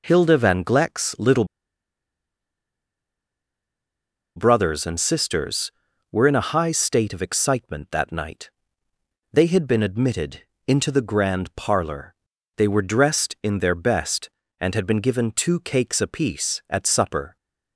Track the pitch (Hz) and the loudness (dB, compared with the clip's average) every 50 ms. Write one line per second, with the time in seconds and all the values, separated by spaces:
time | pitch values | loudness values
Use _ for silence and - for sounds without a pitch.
0 | - - 165 175 175 160 160 135 117 101 90 90 87 - 117 139 165 - _ - | 2 4 4 4 6 6 4 6 6 4 2 2 0 2 2 2 2 0 _ -6
1 | - - - - 107 120 135 127 107 - _ _ _ _ _ _ _ _ _ _ | -6 -6 -6 0 2 4 4 4 2 -2 _ _ _ _ _ _ _ _ _ _
2 | _ _ _ _ _ _ _ _ _ _ _ _ _ _ _ _ _ _ _ _ | _ _ _ _ _ _ _ _ _ _ _ _ _ _ _ _ _ _ _ _
3 | _ _ _ _ _ _ _ _ _ _ _ _ _ _ _ _ _ _ _ _ | _ _ _ _ _ _ _ _ _ _ _ _ _ _ _ _ _ _ _ _
4 | _ _ _ _ _ _ _ - 90 117 120 110 98 82 78 76 - 85 82 82 | _ _ _ _ _ _ _ 0 4 4 4 4 4 0 0 -4 -4 -6 -4 -4
5 | - - 165 151 - - - 82 71 - - - - - _ _ _ _ _ _ | -2 -2 -2 -2 -2 -2 -2 -4 -4 -4 -6 -8 -8 -8 _ _ _ _ _ _
6 | _ _ - 104 123 147 143 123 - - - 160 170 165 156 - - - - 120 | _ _ 0 2 2 4 4 2 -2 0 -2 0 0 0 -2 -2 -2 0 0 0
7 | 110 101 - 87 92 - - - - - 135 123 _ _ - 73 80 _ - 78 | 0 0 -4 -8 -6 -4 -2 -2 0 0 0 -2 _ _ -12 -12 -10 _ -4 -4
8 | 76 _ 82 82 78 78 - _ - - _ _ _ _ _ _ _ _ _ _ | -4 _ -6 -8 -8 -8 -12 _ -20 -20 _ _ _ _ _ _ _ _ _ _
9 | _ _ _ _ _ _ - 143 165 165 175 190 156 127 127 110 107 98 92 113 | _ _ _ _ _ _ 2 4 4 4 2 0 2 2 0 2 2 -2 0 0
10 | 131 131 107 - 78 69 - - _ _ _ _ _ - 131 143 - 151 135 127 | 0 0 0 -2 -6 -8 -10 -16 _ _ _ _ _ 0 0 2 0 2 0 0
11 | 117 101 104 104 101 95 95 92 92 - _ - - - 104 92 85 78 73 69 | 0 2 0 0 0 0 0 -2 -4 -6 _ -10 -2 0 0 0 0 -4 -8 -10
12 | 69 - _ _ _ _ _ _ _ _ _ - 107 104 101 107 98 92 107 117 | -12 -18 _ _ _ _ _ _ _ _ _ 0 0 2 2 0 0 0 2 2
13 | 139 151 156 - - - - _ - 107 101 98 92 90 87 87 82 123 113 87 | 2 2 2 -2 -4 -4 -6 _ -4 -4 -2 0 0 0 0 0 0 0 0 0
14 | 76 - - - - - _ _ _ _ _ _ - 95 92 110 95 92 110 107 | -2 -4 -6 -6 -8 -12 _ _ _ _ _ _ -6 -2 -2 -2 -2 0 -2 0
15 | 101 131 123 127 117 113 - - - 170 175 165 _ - - 127 123 _ - - | 0 0 0 0 -2 -2 -2 -2 -2 0 -2 -2 _ -2 -2 -2 -2 _ -2 -4
16 | 104 - - - 160 110 73 - - - - - _ _ 82 98 - - - - | -4 -4 -4 -4 -4 -4 -2 -4 -6 -6 -6 -8 _ _ -6 -2 -2 0 0 0
17 | 101 - - 76 69 - _ _ _ _ _ _ _ _ _ | 0 -2 -2 -6 -6 -8 _ _ _ _ _ _ _ _ _